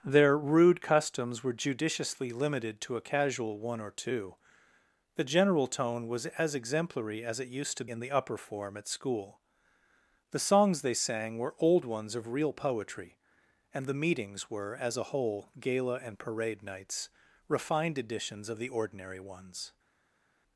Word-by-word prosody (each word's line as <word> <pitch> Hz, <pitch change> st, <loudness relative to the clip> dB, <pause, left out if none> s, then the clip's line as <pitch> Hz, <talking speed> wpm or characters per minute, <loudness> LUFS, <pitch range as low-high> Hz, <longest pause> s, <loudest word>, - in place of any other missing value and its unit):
Their 145 Hz, 0 st, +8 dB
rude 165 Hz, +5 st, +7 dB
customs 130 Hz, -6 st, +2 dB
were 130 Hz, -2 st, 0 dB
judiciously 135 Hz, 0 st, -1 dB
limited 120 Hz, -4 st, -2 dB
to 125 Hz, -, -3 dB
a -, -, -7 dB
casual 130 Hz, -7 st, 0 dB
one 120 Hz, +1 st, -5 dB
or 105 Hz, -2 st, -9 dB
two, 105 Hz, -7 st, -5 dB, 0.8 s
the 160 Hz, -, +1 dB
general 165 Hz, -1 st, +5 dB
tone 120 Hz, -1 st, -2 dB
was 120 Hz, 0 st, -3 dB
as 160 Hz, -2 st, -1 dB
exemplary 120 Hz, -5 st, -2 dB
as 115 Hz, +2 st, -4 dB
it 130 Hz, -2 st, -6 dB
used 135 Hz, +3 st, -3 dB
to 130 Hz, -, -5 dB
in 115 Hz, -1 st, -7 dB
the 125 Hz, +3 st, -7 dB
upper 135 Hz, -2 st, +1 dB
form 100 Hz, -1 st, -9 dB
at 105 Hz, -, -12 dB
school, 105 Hz, -7 st, -4 dB, 0.9 s
the -, -, -2 dB
songs 200 Hz, -5 st, +6 dB
they 130 Hz, -4 st, 0 dB
sang 110 Hz, 0 st, 0 dB
were 120 Hz, +2 st, -4 dB
old 170 Hz, +2 st, +6 dB
ones 110 Hz, -2 st, -5 dB
of 115 Hz, -1 st, -6 dB
real 140 Hz, +3 st, 0 dB
poetry, 120 Hz, -8 st, -4 dB, 0.6 s
and 140 Hz, -, -4 dB
the 140 Hz, +1 st, -2 dB
meetings 125 Hz, -, -1 dB
were, 100 Hz, -1 st, -6 dB
as 120 Hz, -2 st, -3 dB
a -, -, -4 dB
whole, 110 Hz, -8 st, -2 dB
gala 125 Hz, -1 st, 0 dB
and 115 Hz, -5 st, -11 dB
parade 115 Hz, -2 st, -4 dB
nights, 95 Hz, -2 st, -6 dB, 0.4 s
refined 160 Hz, -1 st, 0 dB
editions 110 Hz, -3 st, -5 dB
of 115 Hz, -1 st, -6 dB
the 120 Hz, +2 st, -4 dB
ordinary 100 Hz, -6 st, -6 dB
ones. 95 Hz, -1 st, -11 dB
120 Hz, 160 wpm, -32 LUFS, 110-140 Hz, 0.9 s, Their